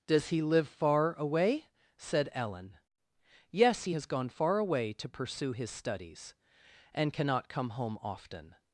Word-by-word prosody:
"Does 155 -2 +4
he 165 -2 +2
live 160 0 +4
far 150 +3 +3
away?" 165 - +2 0.3
said 150 -4 0
Ellen. 95 -7 -6 0.7
"Yes 235 +4 +5
he 180 -3 -2
has 155 -4 -3
gone 130 -4 -2
far 160 - +1
away 135 - 0
to 110 - -9
pursue 130 +1 -5
his 125 -4 -6
studies, 90 -5 -8 0.6
and 150 0 +1
cannot 135 -6 0
come 130 -4 -4
home 115 -3 -5
often. - - -10
145 Hz, 150 wpm, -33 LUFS, 125-160 Hz, 0.7 s, Yes